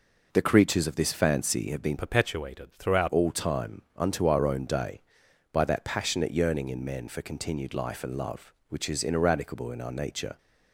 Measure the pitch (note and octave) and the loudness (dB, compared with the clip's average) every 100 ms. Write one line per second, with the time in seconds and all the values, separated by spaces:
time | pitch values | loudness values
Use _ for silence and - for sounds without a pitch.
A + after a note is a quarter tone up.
0 | _ _ _ - - A2 F#2+ F#2 D#2 D2 | _ _ _ 0 6 6 8 4 0 -2
1 | D#2 - D#2+ C#2+ - - G#1 D2 D2+ D2 | -2 2 2 2 0 -2 -2 -4 -4 -4
2 | - A#2+ - D#2+ C#2 - C#2 _ - F#2+ | 0 0 0 -4 -8 -12 -18 _ 2 2
3 | E2+ E2+ E2+ - E2+ C#2+ A1 G#1+ _ - | 4 4 4 0 0 -2 -4 -10 _ -2
4 | F#2 - E2+ C#2+ C#2+ C2+ C2 C#2 G#1+ G1+ | -2 2 4 4 4 0 -2 -2 -2 -10
5 | _ _ _ _ _ D#2+ D2+ C#2+ - G#2 | _ _ _ _ _ 0 2 0 -2 -4
6 | - F2+ D#2+ D#2 E2 D2+ C2 B1+ C2 C2+ | -2 0 0 2 2 2 -4 -6 -6 -8
7 | A#1 - - D#2 - D2+ C2+ B1+ B1 B1 | -8 -10 -10 -8 -4 -4 -4 -4 -6 -6
8 | C2+ C2 C2 - - _ _ D#2 - D2+ | -6 -6 -6 -8 -16 _ _ -8 -4 -4
9 | C#2+ E2 E2+ D#2+ - - - - B1 B1+ | 0 4 4 4 -2 -8 -8 -8 -8 -6
10 | D2 - - - _ _ _ | -6 -6 -8 -10 _ _ _